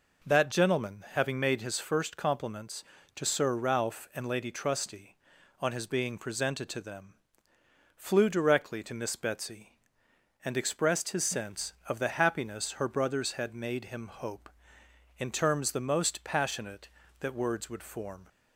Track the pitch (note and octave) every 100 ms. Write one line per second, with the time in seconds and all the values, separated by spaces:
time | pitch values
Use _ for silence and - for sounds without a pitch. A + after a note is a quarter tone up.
0 | _ _ - D3 D3 E3+ F#3 E3 G#2 G2+
1 | - - C3+ C3 C3+ B2+ A#2+ - - D#3
2 | D#3+ - D#3 C#3 A#2+ G#2+ A2 - - -
3 | - - B2+ - C#3 A#2+ B2+ C3 A2+ -
4 | - - B2 B2 A#2+ A#2 C#3+ C3+ - G2+
5 | G2+ _ _ - - _ B2+ A#2+ A2 C3
6 | B2 A#2 B2+ A2+ C3+ C3+ B2 A#2 G#2 G2
7 | G2 _ _ _ _ _ _ _ _ _
8 | - F#3+ G#3+ F3+ D3+ D3 - A2+ - A#2
9 | A#2 - A#2 G#2+ - G#2+ G#2+ _ _ _
10 | _ _ _ _ C3+ B2+ - - D#3 E3+
11 | - F#3 - C#3+ G#2+ G2+ - - - A#2
12 | B2 - E3 D#3+ A2+ G#2+ - - C3+ C3+
13 | C3+ C3+ B2+ - A#2 A#2 A#2 B2 A#2 A#2+
14 | A2 - A#2 G2+ - _ - - - -
15 | _ - B2+ - D#3 D3 C3 C3 B2+ D3+
16 | E3+ - - D#3 C3+ - G#2 G2 - -
17 | - _ C3+ B2 A#2+ A#2 - A2+ - A#2+
18 | G2+ F#2 F#2 _ _